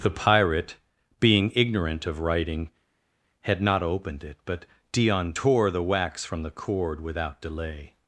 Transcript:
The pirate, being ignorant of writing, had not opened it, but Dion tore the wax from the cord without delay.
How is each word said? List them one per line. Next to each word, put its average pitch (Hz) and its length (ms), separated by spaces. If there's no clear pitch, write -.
The 107 80
pirate, 92 680
being 107 360
ignorant 95 520
of 80 140
writing, 82 480
had 95 200
not 98 220
opened 82 400
it, 73 220
but 90 220
Dion 95 420
tore 117 380
the 87 120
wax 92 440
from 82 180
the 78 80
cord 85 500
without 80 400
delay. 78 540